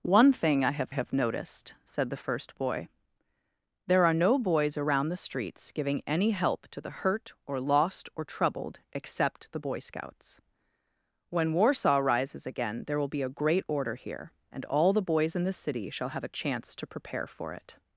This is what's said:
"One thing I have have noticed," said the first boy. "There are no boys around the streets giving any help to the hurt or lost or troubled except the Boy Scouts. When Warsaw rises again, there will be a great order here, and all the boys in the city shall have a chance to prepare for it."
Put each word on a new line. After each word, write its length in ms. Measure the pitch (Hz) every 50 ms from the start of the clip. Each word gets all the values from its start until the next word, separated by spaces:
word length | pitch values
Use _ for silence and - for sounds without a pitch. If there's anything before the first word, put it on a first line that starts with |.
| -
"One 300 | 175 185 214 254 277 254
thing 320 | - - 156 147 139 135
I 60 | 135
have 240 | 143 147 131 -
have 260 | - 139 123 _ 127
noticed," 640 | 135 127 117 110 - 107 - - - - - - _ _
said 240 | - - - 135 120
the 100 | 139 -
first 340 | - - 123 123 - - -
boy. 340 | _ 135 127 92 80 170 - _ _ _ _ _ _ _ _ _ _ _ _ _ _ _ _ _ _ _
"There 160 | - 185 185 180
are 100 | 165 160
no 240 | 165 170 190 269
boys 380 | 277 226 190 165 151 147 151 147
around 320 | 147 143 151 143 139 143
the 160 | 156 175 - -
streets 480 | - - 139 107 82 - - - -
giving 300 | _ 156 139 139 143 143 -
any 260 | - 151 170 202 220
help 360 | 208 175 170 135 90 - - -
to 100 | - -
the 80 | - 160
hurt 420 | 151 - - 185 196 220 _ - - _ _
or 160 | - 139 131
lost 480 | 131 143 143 143 160 190 - - - - _
or 100 | - 156
troubled 540 | - - - 185 147 - - - - - - _ _
except 580 | _ 139 - - - - 156 139 _ - - _
the 120 | - 156
Boy 160 | 147 139 123
Scouts. 640 | - - - - - - 65 - _ - - - - _ _ _ _ _ _ _ _ _ _ _ _ _ _ _ _ _ _
When 240 | 175 175 160 160 156
Warsaw 440 | 170 202 254 285 - - 165 143
rises 500 | 139 139 135 120 120 135 139 - 139 -
again, 380 | 135 117 - 120 107 107 117 -
there 100 | - 147
will 100 | 147 143
be 140 | 143 147 143
a 80 | 135 127
great 340 | 135 - 147 151 170 185 -
order 260 | - 151 143 135 120 113
here, 380 | 120 - 101 78 - 80 165 _ _ _ _
and 160 | - 139 -
all 260 | - 135 147 165 185
the 160 | 196 214 190
boys 280 | 170 160 156 156 160 -
in 80 | 180 175
the 80 | 185
city 360 | 190 - - 156 127 120 101
shall 220 | 87 - - 123 131
have 140 | 135 135 -
a 120 | 123 -
chance 380 | - - 147 127 123 - - -
to 140 | - -
prepare 400 | - - - - - - 110 -
for 260 | - - _ 80 78 85
it." 240 | - _ - - _ _ _ _